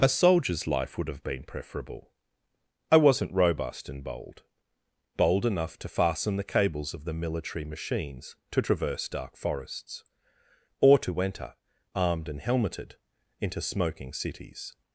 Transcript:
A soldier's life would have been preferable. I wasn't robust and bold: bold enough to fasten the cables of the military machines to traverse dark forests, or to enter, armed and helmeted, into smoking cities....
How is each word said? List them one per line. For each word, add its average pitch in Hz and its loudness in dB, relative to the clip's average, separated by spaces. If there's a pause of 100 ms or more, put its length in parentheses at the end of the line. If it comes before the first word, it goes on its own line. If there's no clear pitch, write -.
A 135 4
soldier's 175 4
life 65 -2
would 82 -2
have 69 -8
been 67 -6
preferable. 64 -10 (840)
I 160 8
wasn't 139 6
robust 82 2
and 69 -10
bold: 60 -10 (760)
bold 92 4
enough 87 -2
to - -12
fasten 92 0
the 98 -4
cables 82 0
of 73 -12
the 80 -4
military 80 -4
machines 76 -8 (140)
to 131 2
traverse 78 0
dark 67 -8
forests, - -6 (800)
or 139 8
to 87 -2
enter, 92 -4 (420)
armed 85 0
and 73 -6
helmeted, 117 -2 (440)
into 92 -2
smoking 80 -4
cities.... - -10 (180)